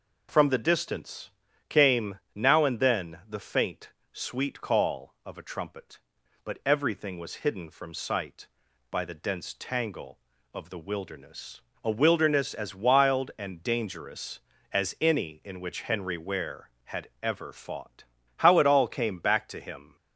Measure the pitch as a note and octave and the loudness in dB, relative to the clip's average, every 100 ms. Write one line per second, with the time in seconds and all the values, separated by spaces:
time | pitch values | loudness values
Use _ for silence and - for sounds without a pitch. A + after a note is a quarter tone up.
0 | _ _ _ D3+ D3 B2+ B2+ E3+ - F2 | _ _ _ 4 6 4 2 0 -2 -6
1 | - - - _ _ _ _ D3+ C#3+ B2 | -8 -16 -18 _ _ _ _ 6 6 4
2 | G#2 G2 _ G2+ B2+ D#3 D3 A#2 C3 A2 | -2 -8 _ 0 4 6 4 4 2 2
3 | E2+ D#2+ G#2 G#2 - C3+ G#2+ - - _ | -2 -12 -10 -12 -2 0 0 -4 -20 _
4 | _ - - B2 C#3 - - A2 F2 C#2 | _ -12 -8 -4 -4 -6 2 2 2 -2
5 | C2 _ G2+ F2 - - E2+ - _ - | -12 _ -14 -12 -10 -8 -8 -10 _ -20
6 | _ _ _ _ - G2+ C#3 C#3+ C3+ G2 | _ _ _ _ -10 -4 0 2 2 -4
7 | G2+ F2 E2 - D3+ G#2+ E2 - E2+ E2 | -8 -8 -10 -4 -4 -4 -12 -12 -12 -10
8 | - G2+ D2+ - - _ _ _ _ F#2 | -4 -4 -4 -14 -20 _ _ _ _ -4
9 | F2 D#2+ G#2 F#2 - - - B2+ A2+ F2 | -4 -6 -4 -4 -6 -14 -6 -4 -4 -8
10 | C2+ - _ _ _ G2 E2+ F2 E2 G2+ | -12 -16 _ _ _ -12 -10 -12 -4 -4
11 | F2+ D2+ C#2+ - - - _ _ A2+ A2 | -4 -14 -16 -16 -16 -18 _ _ -4 4
12 | D#3 E3 D#3 D3 C3+ - G#2 F#2+ A#2 C3+ | 4 6 4 2 0 -6 -8 -2 4 6
13 | C#3 C3 B2+ - G2 E2+ G2+ A#2+ G#2+ F2 | 4 2 -4 -8 -10 -6 -2 -2 -2 -8
14 | C#2 - - - _ _ _ G2 F#2+ - | -12 -12 -12 -14 _ _ _ -2 -2 0
15 | D#3+ D3+ E2 D#2 G2+ F#2 F2+ - - G#2+ | 2 2 -2 -10 -12 -8 -8 -8 -4 -4
16 | F#2 E2+ F2 F#2+ D#2+ C#2 - _ - F#2 | -2 -6 -4 -4 -4 -8 -16 _ -8 -8
17 | D#2 _ A2+ G#2 D2+ - - D2+ B1+ - | -8 _ -6 -4 -10 -12 -10 -8 -10 -20
18 | - _ _ - E3 F3+ C#3+ C#3+ B2 - | -20 _ _ 4 6 8 6 6 4 0
19 | A#2 F2+ G#2 G#2+ - E2+ E2+ C#2+ D2 D2 | -2 0 2 2 0 -12 -10 -12 -14 _
20 | _ | _